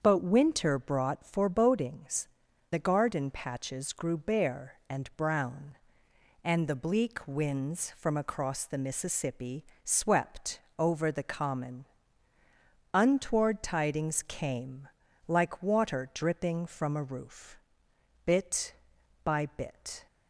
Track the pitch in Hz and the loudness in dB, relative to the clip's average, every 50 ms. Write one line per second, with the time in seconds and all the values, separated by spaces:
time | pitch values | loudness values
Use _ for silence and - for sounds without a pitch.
0 | - 214 196 175 175 175 196 240 294 320 311 - - 156 139 135 - - 143 135 | 6 6 6 6 4 4 6 6 6 6 4 2 0 2 0 0 -2 -2 0 0
1 | 131 135 151 - - - - 202 202 196 180 220 226 247 262 208 131 123 151 - | 0 0 -2 -4 -10 -6 -2 0 0 2 4 4 4 4 4 2 -2 -6 -6 -12
2 | 156 - - - - - _ _ _ _ _ _ _ _ - 160 - 190 180 202 | -10 -6 -6 -6 -6 -6 _ _ _ _ _ _ _ _ -4 -2 2 2 4 4
3 | 226 240 208 156 139 139 - - - 135 123 120 - - 131 131 139 - - - | 4 2 2 0 -2 -2 -6 -6 -8 -6 -8 -6 -8 -8 -8 -8 -8 -8 -8 -4
4 | - 165 170 156 - - 220 220 180 135 123 123 127 131 - _ _ _ 135 135 | -2 -2 -2 -2 0 0 2 2 2 2 0 -4 -12 -16 -18 _ _ _ -6 -6
5 | 131 - - - 156 156 156 151 135 123 127 - 147 147 139 _ _ _ _ _ | -6 -8 -4 -2 0 2 2 0 0 -2 -6 -10 -14 -16 -18 _ _ _ _ _
6 | _ _ _ _ _ _ _ _ - 170 170 170 160 143 147 131 - 160 190 220 | _ _ _ _ _ _ _ _ -2 0 2 2 2 0 -2 -2 -2 0 2 2
7 | 233 - - - - - 139 147 151 143 139 135 135 143 165 - - - - - | 2 0 -4 -12 -10 -6 -2 -2 0 0 0 -2 -2 -4 -4 -4 -6 -8 -8 -4
8 | - 160 151 151 139 - - - 143 131 135 - - - - 135 135 135 131 - | -2 0 0 0 -2 -4 -4 -2 -4 -2 -2 -6 -6 -6 -4 -4 -4 -4 -4 -6
9 | - 180 - - - 135 - - 127 123 127 156 - - - _ _ - - - | -4 -4 -2 -2 -2 -4 -4 -6 -8 -8 -8 -10 -12 -16 -20 _ _ 0 0 0
10 | - 214 202 143 131 - - - - - - - _ _ _ - 160 170 165 151 | 4 4 4 4 2 -2 -14 -12 -10 -10 -10 -10 _ _ _ 0 0 0 0 0
11 | 160 156 147 147 139 - - - 151 139 135 127 127 127 123 127 135 _ _ _ | -2 -2 -2 -2 -6 -6 -4 -4 -2 -2 -2 -4 -6 -8 -10 -14 -16 _ _ _
12 | _ _ _ _ _ _ _ _ _ _ _ _ _ _ _ _ _ _ - 185 | _ _ _ _ _ _ _ _ _ _ _ _ _ _ _ _ _ _ 4 6
13 | 220 262 277 262 - - 233 220 220 220 214 208 - - - 160 151 151 143 156 | 6 6 6 4 2 0 2 4 4 4 2 -2 -4 -4 0 0 0 2 0 0
14 | 156 156 151 - - - - - 160 143 127 120 127 131 131 135 139 - _ _ | -2 0 -2 -4 -4 -6 -8 -4 -4 -2 -2 -4 -6 -8 -12 -14 -16 -20 _ _
15 | _ _ _ _ - - 165 175 175 170 - - 180 196 214 220 220 - - 131 | _ _ _ _ -4 0 2 2 2 2 -2 -6 -2 2 2 2 2 0 -2 -6
16 | 131 135 _ - 151 170 170 _ - 175 165 170 170 170 - - 160 147 147 151 | -6 -8 _ -2 -2 -2 0 _ -2 -2 -2 -2 -6 -8 -6 -4 -4 -2 -2 -4
17 | 147 131 135 127 135 135 - - - - - - _ _ _ _ _ _ _ _ | -4 -6 -8 -10 -10 -12 -18 -20 -20 -20 -20 -20 _ _ _ _ _ _ _ _
18 | _ _ _ _ _ - 175 190 190 - - - - - - - _ - _ _ | _ _ _ _ _ 2 2 2 2 -2 -6 -6 -6 -6 -12 -20 _ -20 _ _
19 | _ _ _ _ _ - 151 151 151 147 - - - - - _ _ - - - | _ _ _ _ _ 0 0 0 0 -2 -4 -10 -10 -10 -12 _ _ -14 -14 -14
20 | - _ _ _ _ | -18 _ _ _ _